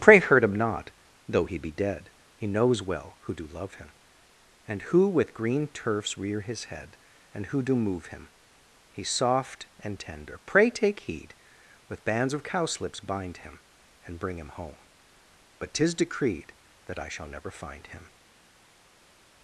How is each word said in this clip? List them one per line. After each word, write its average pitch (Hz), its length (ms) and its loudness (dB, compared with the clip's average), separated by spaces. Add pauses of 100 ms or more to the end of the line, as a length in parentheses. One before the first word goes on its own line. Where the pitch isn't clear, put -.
Pray 214 160 12
hurt 135 260 8
him 101 120 2
not; 107 340 -2 (400)
though 98 160 4
he 80 140 -8
be 78 120 -8
dead, 95 380 -4 (260)
He 113 120 -6
knows 110 340 2
well 90 400 -6
who - 140 -8
do 80 100 -10
love 82 300 -12
him; 76 160 -18 (760)
And 98 140 -8
who 185 260 4
with 156 280 0
green 127 320 -2
turfs - 500 -4
rear 104 240 -4
his 107 240 -10
head, 76 320 -16 (380)
And 107 100 -6
who 139 160 -2
do 127 140 0
move 98 320 -2
him. - 220 -16 (600)
He's - 220 -8
soft 127 560 0 (120)
and 104 200 -8
tender, - 400 -14
pray 220 320 4
take 208 300 0
heed, - 340 -10 (520)
With - 180 -12
bands 120 280 0
of 147 100 -6
cowslips - 560 -4
bind 95 380 -6
him, 76 220 -18 (480)
And 87 100 -12
bring 90 220 -6
him 73 100 -14
home; 76 400 -16 (680)
but - 160 -8
'tis 170 180 2
decreed 143 600 -2 (320)
That 87 160 -8
I 76 80 -10
shall 78 180 -10
never 73 240 -12
find 71 380 -14
him. - 240 -20 (1300)